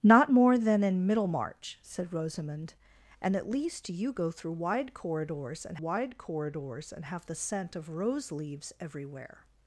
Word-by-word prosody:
"Not 230 +7 +11
more 250 0 +9
than 215 -3 +5
in 185 -2 +3
Middlemarch," 200 -6 0
said 180 0 -7
Rosamond. 160 -1 -5 0.5
"And 190 +1 +2
at 195 +1 -3
least 275 -2 -3
you 210 +10 -3
go 170 -7 -1
through 165 0 -7
wide 210 +11 -1
corridors 155 - -5
and 180 - -10
wide 235 - -3
corridors 150 - -7
and 170 - -11
have 175 +3 -8
the 165 - -7
scent 190 +2 -4
of 165 -1 -9
rose 230 - -2
leaves 150 -1 -8
everywhere." 140 -5 -11
175 Hz, 160 wpm, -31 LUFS, 155-215 Hz, 0.5 s, Not